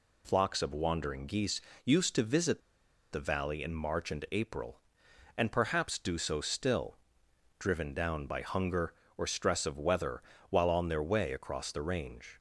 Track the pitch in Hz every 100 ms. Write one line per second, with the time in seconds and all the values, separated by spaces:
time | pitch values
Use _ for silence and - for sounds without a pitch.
0 | _ _ - 95 95 - 76 73 82 82
1 | 71 67 69 104 101 - - - - 160
2 | 180 - 110 151 170 113 _ _ _ _
3 | _ 80 73 73 71 76 71 80 76 82
4 | - 76 - 101 110 - 60 - _ _
5 | - - - - 117 123 110 170 160 -
6 | - 85 - 76 - - 131 104 57 -
7 | _ _ _ _ _ _ 101 85 73 67
8 | 85 78 69 67 - 98 92 87 82 _
9 | _ - - - 95 87 80 71 76 90
10 | 73 62 - - - 92 87 85 87 80
11 | 78 107 78 67 - 67 - - 76 90
12 | 64 65 - -